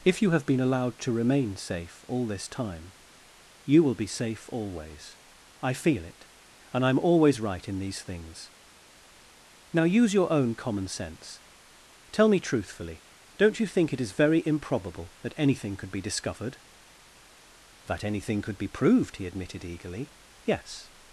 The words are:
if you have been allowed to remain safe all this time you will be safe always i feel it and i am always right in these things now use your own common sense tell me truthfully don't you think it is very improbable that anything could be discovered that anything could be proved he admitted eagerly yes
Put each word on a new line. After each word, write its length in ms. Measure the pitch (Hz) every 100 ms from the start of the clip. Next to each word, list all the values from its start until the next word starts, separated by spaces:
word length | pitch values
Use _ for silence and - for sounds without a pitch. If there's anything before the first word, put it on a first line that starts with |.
if 160 | 185 180
you 120 | 208
have 160 | 160 135
been 120 | 131
allowed 380 | 127 131 127 -
to 120 | -
remain 440 | 113 117 143 117
safe 480 | 95 - 90 85 - -
all 180 | 123
this 220 | 117 98 -
time 460 | - 113 82 87 - - - - - - -
you 200 | - 151
will 100 | 151
be 140 | 113 104
safe 420 | - 117 110 -
always 680 | 123 104 87 78 76 - - - - - -
i 120 | 131
feel 320 | 131 175 117
it 220 | 82 - - - - - -
and 120 | 123
i 40 | 127
am 100 | 131
always 420 | 175 170 151 113
right 260 | 107 90 -
in 120 | 95
these 220 | 98 -
things 500 | - 87 82 82 - - - - - - - - - - - - -
now 100 | 165
use 300 | 165 208 233
your 180 | 196 180
own 240 | 156 123
common 320 | 113 127 101 92
sense 540 | - 85 78 - - - - - - - - -
tell 160 | - 220
me 100 | 190
truthfully 640 | - 120 98 - 85 80 - - - -
don't 220 | 208 208
you 80 | 208
think 260 | - 156
it 60 | 131
is 140 | 113
very 280 | - 151 165 165
improbable 680 | 151 - 117 95 82 85 -
that 140 | 120 -
anything 380 | 143 131 107
could 160 | 98 95
be 100 | 98
discovered 580 | 98 - - 82 110 - - - - - - - - - - - - - -
that 180 | 87
anything 360 | 104 104 - 104
could 160 | 107 98
be 120 | 98
proved 480 | - 135 247 151 -
he 100 | 92
admitted 380 | 92 90 90
eagerly 480 | 90 87 90 92 147 - - -
yes 460 | - 165 - - - - -